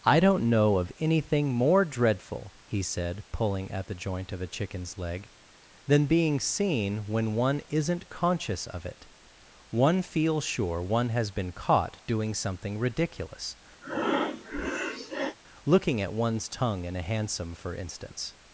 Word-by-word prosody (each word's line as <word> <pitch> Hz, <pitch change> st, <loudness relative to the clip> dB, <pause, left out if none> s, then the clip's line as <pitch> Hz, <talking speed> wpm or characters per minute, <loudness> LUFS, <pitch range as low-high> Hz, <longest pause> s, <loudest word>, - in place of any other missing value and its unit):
"I 160 Hz, -, +8 dB
don't 190 Hz, -9 st, +5 dB
know 105 Hz, -4 st, +6 dB
of 90 Hz, 0 st, -3 dB
anything 155 Hz, -3 st, +2 dB
more 160 Hz, +12 st, +6 dB
dreadful," 120 Hz, -, 0 dB
he 100 Hz, -, -3 dB
said, 90 Hz, +1 st, -3 dB
pulling 100 Hz, -4 st, -2 dB
at 95 Hz, 0 st, -6 dB
the 105 Hz, -5 st, -8 dB
joint 95 Hz, 0 st, -5 dB
of 95 Hz, -, -7 dB
a 90 Hz, -, -4 dB
chicken's 90 Hz, 0 st, -7 dB
leg, 90 Hz, +2 st, -7 dB, 0.6 s
"than 145 Hz, +1 st, +6 dB
being 160 Hz, -3 st, +4 dB
seen 115 Hz, -, +1 dB
when 110 Hz, +1 st, -1 dB
one 135 Hz, +5 st, +2 dB
isn't 175 Hz, +4 st, 0 dB
conscious 170 Hz, -, -1 dB
of 90 Hz, -2 st, -10 dB
it. -, -, -12 dB, 0.6 s
One 140 Hz, +11 st, +5 dB
feels 160 Hz, -3 st, +1 dB
sure 85 Hz, -1 st, -1 dB
one 115 Hz, +7 st, +1 dB
has 115 Hz, -3 st, 0 dB
been 95 Hz, -2 st, -4 dB
caught -, -, +2 dB
doing 110 Hz, -2 st, 0 dB
something 100 Hz, +1 st, -4 dB
ridiculous, 125 Hz, +8 st, -3 dB, 2.1 s
looking 165 Hz, -, +4 dB
at 100 Hz, -, -2 dB
one's 115 Hz, 0 st, -1 dB
tongue 105 Hz, -9 st, -2 dB
in 90 Hz, +1 st, -6 dB
a 90 Hz, -, -4 dB
hansom, 105 Hz, -3 st, -3 dB
for 85 Hz, +1 st, -8 dB
instance." 90 Hz, -3 st, -8 dB
110 Hz, 145 wpm, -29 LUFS, 95-145 Hz, 2.1 s, I